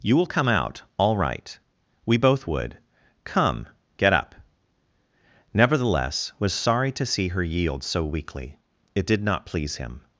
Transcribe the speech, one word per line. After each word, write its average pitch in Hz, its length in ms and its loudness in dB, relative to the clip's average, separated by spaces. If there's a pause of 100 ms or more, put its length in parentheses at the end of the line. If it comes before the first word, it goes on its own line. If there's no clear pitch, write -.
You 107 160 4
will 175 80 4
come 143 220 0
out 80 340 0 (160)
all 107 200 4
right. - 400 -4 (480)
We 117 120 4
both 131 300 4
would. 65 320 -4 (460)
Come, 76 440 -2 (300)
get 98 160 4
up." - 200 -2 (1160)
Nevertheless, 110 880 2
was 98 140 0
sorry 127 400 0
to 131 140 -4
see 95 220 -2
her 90 140 -2
yield 82 400 -2
so 85 220 -2
weakly. 73 540 -8 (360)
It 92 120 -2
did 107 160 2
not 104 240 -2
please 76 300 -4
him. 62 260 -12 (180)